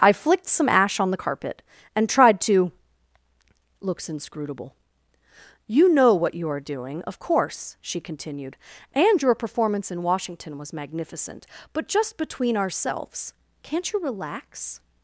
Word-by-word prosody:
I 200 - +10
flicked 360 - +1
some 310 - +3
ash 195 -3 +5
on 190 -1 +2
the 190 - -1
carpet - - -6 0.3
and 220 +1 +2
tried 235 -6 +8
to 185 -5 +4 1.1
looks 185 -3 -5
inscrutable. 150 -1 -9 0.9
"You 325 +10 +6
know 255 -6 +8
what 170 -2 0
you 170 -2 -5
are 145 -1 -3
doing, 140 +2 -8
of - - -10
course," 335 -2 -1
she 175 - -5
continued, 145 -5 -10 0.4
"and 360 +4 +5
your 245 -3 +4
performance 215 -4 -2
in 175 0 -6
Washington 175 -4 -3
was 145 +2 -12
magnificent, 155 +2 -8 0.3
but 315 - -4
just 435 +2 0
between 250 -8 -1
ourselves, 190 -3 -4 0.3
can't 345 +6 -4
you 415 - -1
relax?" 255 - -7
195 Hz, 145 wpm, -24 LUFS, 160-265 Hz, 1.1 s, I